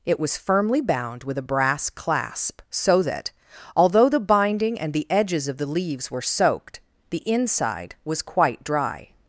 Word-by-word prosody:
It 170 - +1
was 155 -2 -1
firmly 205 +9 +2
bound 120 - -3
with 135 +1 -6
a 135 - -3
brass 135 +2 +1
clasp, - - -3
so 185 -2 +3
that, - - -5 0.4
although 210 +9 +7
the 295 +1 +2
binding 210 +2 +2
and 155 -1 -5
the 150 -1 -2
edges 180 -7 +1
of 140 -2 -5
the 145 - -3
leaves 145 -4 -4
were 125 - -6
soaked, - - 0 0.3
the 165 +4 -6
inside 225 - -1
was 160 +1 -2
quite 170 -3 +1
dry. 150 -2 -3
160 Hz, 170 wpm, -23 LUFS, 140-205 Hz, 0.4 s, although